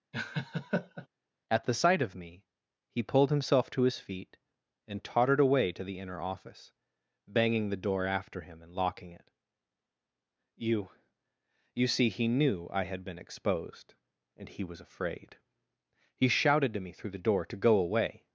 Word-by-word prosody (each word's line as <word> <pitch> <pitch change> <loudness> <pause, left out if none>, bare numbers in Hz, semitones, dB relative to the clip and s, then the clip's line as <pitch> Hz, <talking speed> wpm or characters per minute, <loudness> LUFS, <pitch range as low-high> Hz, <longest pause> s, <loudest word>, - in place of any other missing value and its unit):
At 110 0 +2
the 125 - 0
sight 175 +9 +4
of 100 -8 -2
me, 90 +2 -15 0.4
he 120 - -2
pulled 135 +6 +4
himself 140 -3 +3
to 125 - 0
his 125 -1 +2
feet 95 -1 -11 0.5
and 100 -1 -8
tottered 135 +4 +3
away 135 -9 +5
to 95 - -9
the 95 0 -8
inner 90 -2 -9
office, 95 +1 -9 0.5
banging 115 0 +2
the 100 - -3
door 95 -1 -1
after 95 0 -3
him 80 0 -17
and 85 +1 -21
locking 90 -1 -3
it. 85 - -23 1.2
You 110 -5 -2 0.8
You 125 - +2
see, 120 -1 +4
he 115 +4 -1
knew 115 - +1
I 95 -1 0
had 95 0 -8
been 90 -2 -10
exposed, - - -5 0.4
and - - -14
he 100 - -8
was 85 -2 -11
afraid. - - -8 0.8
He 130 - +4
shouted 145 -2 +4
to 105 - -3
me 90 -2 -10
through 100 +3 -10
the 100 +1 -6
door 95 -6 +2
to - - -9
go 110 +2 +5
away. 90 -2 0
100 Hz, 160 wpm, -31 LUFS, 95-120 Hz, 1.2 s, away